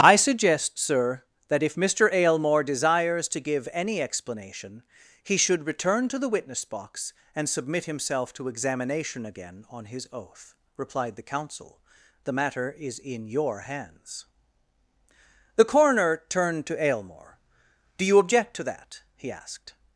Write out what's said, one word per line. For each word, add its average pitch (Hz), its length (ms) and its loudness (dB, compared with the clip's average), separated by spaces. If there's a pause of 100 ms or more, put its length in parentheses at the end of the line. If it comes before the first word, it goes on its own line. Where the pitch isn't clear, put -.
"I 180 120 12
suggest, 208 640 2
sir, 127 460 0 (240)
that 143 120 2
if 151 160 0
Mister 190 320 4
Aylmore 160 540 4
desires 160 640 0
to 170 140 -6
give 147 300 -2
any 185 280 -4
explanation 107 840 -8 (400)
he 196 120 0
should 165 300 2
return 196 420 0
to 262 120 -4
the 269 80 -2
witness 175 360 -4
box - 480 -10 (220)
and 151 160 -4
submit 156 360 -4
himself 139 480 -4
to 131 120 -10
examination 127 800 -4
again 95 420 -14
on 117 180 -14
his 123 260 -12
oath," - 420 -16 (220)
replied 120 400 -4
the 113 100 -16
Counsel. - 540 -10 (460)
"The 139 60 -4
matter 131 380 -2
is 147 300 -10
in 117 260 -10
your 113 360 -2
hands." 117 640 -12 (1300)
The 226 80 8
Coroner 226 640 4
turned 170 400 -2
to 151 120 -4
Aylmore. 101 600 -4 (580)
"Do 190 60 0
you 202 160 8
object 214 380 2
to 165 60 -8
that?" - 380 -10 (120)
he 131 160 -10
asked. - 420 -16 (240)